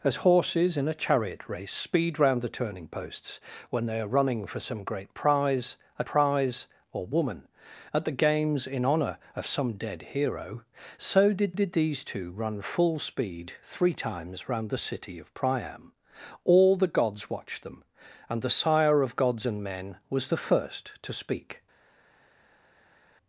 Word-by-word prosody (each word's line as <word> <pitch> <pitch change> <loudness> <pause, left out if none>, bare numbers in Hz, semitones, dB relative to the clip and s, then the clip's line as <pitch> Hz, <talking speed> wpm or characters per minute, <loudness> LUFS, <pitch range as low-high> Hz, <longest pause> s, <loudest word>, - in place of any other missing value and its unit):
As - - +2
horses 175 -1 +4
in 140 0 +1
a 160 - -1
chariot 110 -10 0
race 95 +2 -7
speed 170 -2 0
round 135 -5 +5
the 120 - -3
turning 100 -10 -6
posts - - -8 0.3
when 120 -1 -1
they 110 0 -2
are 110 - -4
running 125 -4 +1
for - - -6
some 105 - -6
great 95 0 -7
prize, 140 -4 +2 0.2
a - - +1
prize 140 -4 +2 0.3
or - - -5
woman, 135 - -1 0.5
at - - +1
the 155 - 0
games 150 -1 +2
in 130 -1 -2
honour 150 +3 +1 0.2
of - - -5
some 125 -5 0
dead 105 +1 -7
hero, 120 -6 -4 0.3
so 200 +2 +5
did 200 -2 0
did 195 0 -1
these 155 -4 +1
two 90 -3 -6
run 110 +1 -4
full 160 - +1
speed 85 -12 -5
three 180 -1 +1
times 90 - -6
round 110 -3 -2
the - - -1
city - - -5
of - - -17
Priam. 130 -2 -3 0.5
All 190 +2 +8
the 190 0 +3
gods 105 -9 0
watched - - -7
them, - - -14 0.4
and 115 0 -3
the 130 - -1
sire 155 +1 +5
of 125 -2 -1
gods 125 -3 +1
and 105 -4 -2
men 95 -1 -7
was 135 -1 -1
the - - 0
first - - 0
to - - -6
speak. - - -6
130 Hz, 165 wpm, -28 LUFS, 110-155 Hz, 0.5 s, All